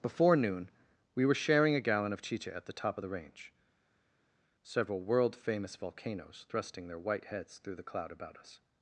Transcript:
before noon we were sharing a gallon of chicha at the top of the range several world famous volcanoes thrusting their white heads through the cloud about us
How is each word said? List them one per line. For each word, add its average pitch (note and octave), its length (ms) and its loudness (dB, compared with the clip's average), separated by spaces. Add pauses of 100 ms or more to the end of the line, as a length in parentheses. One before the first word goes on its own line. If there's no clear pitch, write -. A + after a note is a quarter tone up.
before E3+ 340 6
noon G2 360 0 (420)
we B2+ 140 4
were C#3 80 6
sharing D3+ 400 6
a C#3+ 40 2
gallon G#2 320 2
of G2 120 -6
chicha G#2+ 320 -6
at F2 100 -8
the - 80 -8
top G#2 260 -2
of G2 60 -6
the F#2+ 80 -6
range E2 420 -10 (1120)
several G2+ 380 -2
world A#2 360 2
famous G2+ 400 -4
volcanoes F2+ 720 -10
thrusting F#2+ 380 -6
their E2+ 120 -10
white G2+ 280 -4
heads - 320 -10
through G2 160 -10
the F2 80 -12
cloud E2+ 280 -6
about E2 280 -14
us - 220 -20 (200)